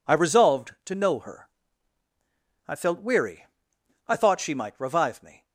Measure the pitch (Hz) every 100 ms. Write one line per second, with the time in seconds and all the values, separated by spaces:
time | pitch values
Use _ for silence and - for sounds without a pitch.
0 | - 151 165 220 196 135 117 _ - 190
1 | 196 131 - - - _ _ _ _ _
2 | _ _ _ _ _ _ - 147 175 170
3 | 208 233 110 80 _ _ _ _ _ _
4 | - 170 214 185 - 135 107 _ 131 165
5 | 143 104 82 - _